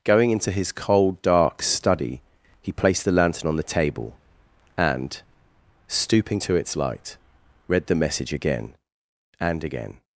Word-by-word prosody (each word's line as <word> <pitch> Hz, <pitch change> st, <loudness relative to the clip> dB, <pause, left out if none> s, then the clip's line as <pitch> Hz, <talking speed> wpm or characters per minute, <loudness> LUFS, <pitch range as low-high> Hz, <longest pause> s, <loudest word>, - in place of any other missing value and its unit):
Going 115 Hz, +3 st, +5 dB
into 110 Hz, -2 st, 0 dB
his 95 Hz, -2 st, -2 dB
cold 95 Hz, -2 st, +2 dB
dark 85 Hz, -2 st, +3 dB
"study" 65 Hz, +2 st, +1 dB, 0.4 s
he -, -, -6 dB
placed 95 Hz, -2 st, +1 dB
the 100 Hz, -, +2 dB
lantern 85 Hz, -2 st, +2 dB
on 80 Hz, -, 0 dB
the 80 Hz, -, -2 dB
table 75 Hz, -4 st, -3 dB, 0.6 s
and, 65 Hz, +2 st, -1 dB, 0.7 s
stooping 110 Hz, -1 st, +1 dB
to 95 Hz, -, 0 dB
its -, -, -1 dB
light, -, -, -5 dB, 0.5 s
read 90 Hz, +1 st, +1 dB
the 90 Hz, -, +2 dB
message 80 Hz, -3 st, -1 dB
again -, -, -3 dB, 0.7 s
and 85 Hz, -2 st, -2 dB
again. 80 Hz, -, -8 dB
90 Hz, 140 wpm, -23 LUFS, 80-100 Hz, 0.7 s, Going